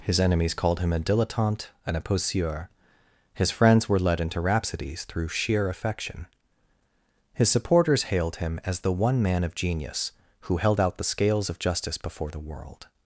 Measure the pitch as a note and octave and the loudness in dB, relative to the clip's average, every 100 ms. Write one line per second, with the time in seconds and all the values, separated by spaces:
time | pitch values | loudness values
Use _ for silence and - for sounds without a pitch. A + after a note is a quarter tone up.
0 | - F2+ F#2 F2 E2 - E2+ E2+ F2+ E2 | 0 2 4 4 0 0 0 2 0 0
1 | E2 G#2+ A2+ - G#2+ G#2+ - _ - E2+ | 0 0 0 0 -2 -2 -8 _ -6 -4
2 | - F#2+ - F#2+ E2 D2+ E2+ _ _ _ | 0 -2 0 -2 -2 -4 -10 _ _ _
3 | _ _ _ - F#2 - A2+ A2+ - G2 | _ _ _ -2 -2 6 6 6 4 2
4 | F2+ E2+ E2 E2+ F2 A2 - D2+ C#2+ E2 | 2 0 -2 -2 0 0 -2 -8 -8 -10
5 | - - E2 - - G#2 F#2+ - A2+ G#2 | -8 -6 -4 -4 -2 0 -2 -4 -6 -6
6 | - - E2 _ _ _ _ _ _ _ | -10 -12 -16 _ _ _ _ _ _ _
7 | _ _ _ - A#2 A#2+ - E3+ E3 C3+ | _ _ _ 0 2 2 4 4 6 2
8 | - F#2 E2 - E2 D#2+ - F2+ F#2+ F#2 | 2 0 0 -2 -4 -4 -4 -2 -2 0
9 | A2+ C3 G2 F2+ F2 - F2+ E2 C#2 - | 2 2 2 2 0 -2 -2 -2 -4 -6
10 | - _ _ _ - F2 G#2+ G#2 F#2 - | -8 _ _ _ -2 0 2 2 0 -2
11 | - - G#2 G#2+ G2+ E2+ F2+ E2+ - - | -6 0 0 0 -2 -2 -2 -2 -6 -8
12 | - - D2+ D2+ D2+ D2+ - - - _ | -10 -8 -8 -8 -10 -12 -14 -18 -20 _